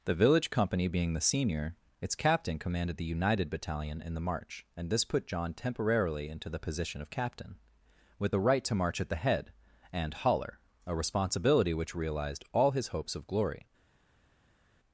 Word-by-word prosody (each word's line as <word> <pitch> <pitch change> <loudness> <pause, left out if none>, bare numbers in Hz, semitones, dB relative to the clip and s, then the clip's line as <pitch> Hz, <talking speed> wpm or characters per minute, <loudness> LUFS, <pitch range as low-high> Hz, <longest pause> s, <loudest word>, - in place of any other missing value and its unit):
The - - +1
village 160 +2 +6
company 90 -2 +2
being 85 -2 0
the 80 - -2
senior, 85 - +2 0.3
its - - -1
captain 155 - +2
commanded 85 0 -3
the 85 - -5
united 95 +4 +1
battalion 75 +1 -5
in 85 +1 -7
the 80 +2 -4
march, 90 -4 -5
and 85 0 -7
this 110 0 +4
put - - -1
John 85 -2 -3
temporarily 110 - 0
into 80 0 -9
the - - -5
position 70 - -5
of 75 - -12
captain, 125 -1 -6 0.6
with 100 0 -1
the 100 - +3
right 130 +5 +4
to 115 - 0
march 90 -3 0
at - - -4
the - - -1
head - - 0 0.4
and 80 -4 -3
"holler;" - - 0 0.3
a 85 - -2
responsibility 95 - +3
which 80 +1 -4
realized 75 -4 -4
all 140 - +6
his 130 -8 -3
hopes 80 - -3
of - - -10
glory. - - -1
85 Hz, 175 wpm, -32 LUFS, 80-110 Hz, 0.6 s, village